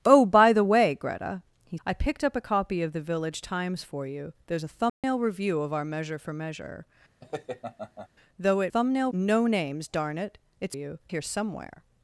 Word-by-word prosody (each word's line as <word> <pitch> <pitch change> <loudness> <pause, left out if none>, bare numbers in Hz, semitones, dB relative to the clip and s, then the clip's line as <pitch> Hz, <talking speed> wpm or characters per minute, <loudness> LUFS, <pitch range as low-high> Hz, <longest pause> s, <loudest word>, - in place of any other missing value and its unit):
"Oh, 270 +2 +10
by 215 +2 +9
the 215 -2 +5
way, 210 -5 +5
Greta," 180 +6 -7 0.2
he 170 - -10
"I 185 - -1
picked 295 +8 -3
up 275 -2 +1
a 250 - -1
copy 195 -5 -1
of 165 - -2
The 165 - -5
Village 160 0 -4
Times 180 -1 -4
for 140 -1 -8
you. 145 +3 -10
There's 165 -2 -4
a 155 - -12
thumbnail 255 +2 -1
review 200 -7 -1
of 150 +1 -4
our 150 -1 -2
Measure 155 0 -6
for 160 +2 -10
Measure, 155 0 -10 1.5
though 195 +1 +3
it 185 -2 -1
thumbnail 255 +5 +1
no 215 +5 +2
names, 160 -8 -1
darn 155 0 -4
it. 205 0 -7 0.2
It's 190 -7 -7
you 145 +3 -10
here 165 -5 -5
somewhere..." 205 +6 -6
185 Hz, 185 wpm, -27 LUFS, 155-220 Hz, 1.5 s, Oh